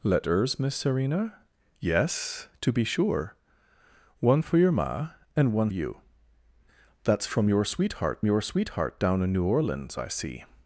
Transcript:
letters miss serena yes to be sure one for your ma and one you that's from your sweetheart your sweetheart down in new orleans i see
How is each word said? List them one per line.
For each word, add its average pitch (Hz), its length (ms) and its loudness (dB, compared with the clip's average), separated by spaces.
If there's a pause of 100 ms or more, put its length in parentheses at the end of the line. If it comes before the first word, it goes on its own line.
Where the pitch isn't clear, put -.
letters 92 560 0
miss 135 160 -2
serena 143 600 -2 (440)
yes - 680 -2 (140)
to 127 100 2
be 120 120 2
sure 170 520 -2 (840)
one 131 220 4
for - 160 0
your 180 140 6
ma 92 400 -2 (240)
and 135 180 4
one 107 160 2
you 85 320 -4 (1040)
that's 107 220 2
from 104 240 2
your 101 160 4
sweetheart 104 600 -2
your 104 160 4
sweetheart - 580 -4
down 95 220 2
in 92 140 0
new 90 100 2
orleans 92 540 -2
i 62 100 -8
see 64 380 -8 (180)